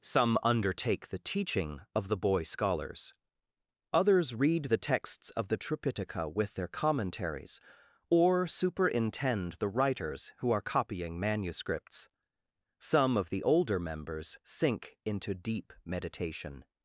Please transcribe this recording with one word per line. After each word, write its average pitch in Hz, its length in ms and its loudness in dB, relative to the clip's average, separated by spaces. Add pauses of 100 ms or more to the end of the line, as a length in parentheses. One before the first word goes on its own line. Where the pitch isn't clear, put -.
Some 117 400 4
undertake 107 680 0
the 92 100 -6
teaching 82 640 -2 (140)
of 101 120 -2
the 101 100 0
boy 95 240 2
scholars. 82 720 -2 (800)
Others 180 400 4
read 143 320 2
the 113 140 2
texts - 540 -4
of - 180 -4
the 107 80 2
Tripitaka 95 760 -4
with 101 220 0
their 90 140 -4
commentaries, 95 880 -2 (500)
or 180 380 6
superintend 120 1040 0
the 101 160 -2
writers 98 720 -2
who 120 140 2
are 104 80 2
copying 85 580 -2
manuscripts. 92 920 -4 (720)
Some 131 380 4
of 95 120 2
the 98 140 -2
older 135 380 2
members 78 640 -6
sink - 640 -2
into 104 280 -4
deep 98 380 -6 (140)
meditation." 82 800 -6 (180)